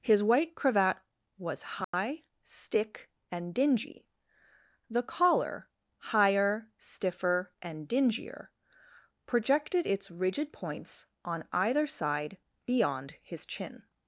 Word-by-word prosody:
His 215 Hz, -4 st, +5 dB
white 285 Hz, +10 st, +4 dB
cravat 200 Hz, -8 st, +4 dB, 0.4 s
was 170 Hz, -4 st, -4 dB
high, 205 Hz, -, -3 dB, 0.2 s
stick, 215 Hz, 0 st, -1 dB, 0.2 s
and 175 Hz, 0 st, -5 dB
dingy; 275 Hz, -, +1 dB, 0.8 s
the 240 Hz, +2 st, +1 dB
collar, 355 Hz, +7 st, +2 dB, 0.3 s
higher, 205 Hz, +1 st, +3 dB
stiffer, 180 Hz, 0 st, 0 dB
and 155 Hz, -3 st, -8 dB
dingier, 260 Hz, -, 0 dB, 0.8 s
projected 290 Hz, +9 st, +2 dB
its 195 Hz, -2 st, -1 dB
rigid 185 Hz, -, -1 dB
points -, -, -3 dB, 0.2 s
on 170 Hz, -2 st, -4 dB
either 250 Hz, +12 st, +3 dB
side 150 Hz, -, 0 dB, 0.3 s
beyond 145 Hz, -, 0 dB
his 170 Hz, -3 st, -7 dB
chin. -, -, -6 dB
205 Hz, 100 wpm, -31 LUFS, 180-255 Hz, 0.8 s, His